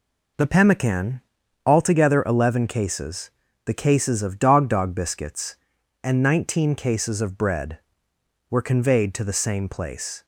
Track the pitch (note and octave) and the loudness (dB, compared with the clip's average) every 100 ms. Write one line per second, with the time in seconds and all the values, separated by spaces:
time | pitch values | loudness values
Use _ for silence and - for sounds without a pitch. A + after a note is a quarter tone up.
0 | _ _ _ - D3 F3 G3+ F#3 B2 F#2 | _ _ _ -4 2 6 6 4 0 -2
1 | G2 B2+ _ _ _ _ - D3+ E3 D#3+ | -4 -6 _ _ _ _ 2 4 4 4
2 | D3 C#3+ - A#2+ A#2+ A#2+ A#2 A#2+ G2 - | 4 4 2 2 2 2 -2 -2 -4 -4
3 | C#2+ F2 - _ _ _ - A2+ D3 C#3+ | -8 -10 -16 _ _ _ -8 -2 2 2
4 | C3 A2+ G2+ F#2+ C3 C#3+ C3 G#2+ F#2 F2+ | 0 -2 -4 0 4 4 4 0 -2 -4
5 | F2 - D2 - - - _ _ _ _ | -6 -6 -10 -10 -12 -14 _ _ _ _
6 | B2+ B2+ C3+ D#3+ - E3+ D3+ D3 B2+ A2+ | -2 2 2 0 0 -2 0 -2 -2 -2
7 | - G#2 G#2+ F#2+ G2+ E2 C#2+ D#2+ _ _ | -4 -4 -6 -2 -2 -2 -6 -12 _ _
8 | _ _ _ _ _ B2 - B2+ B2 B2 | _ _ _ _ _ -4 0 0 2 2
9 | G2+ - G2+ - A2+ G2+ G2 - D#2+ B1 | 0 -4 -6 -4 -4 -4 -6 -8 -10 -10
10 | - - | -12 -12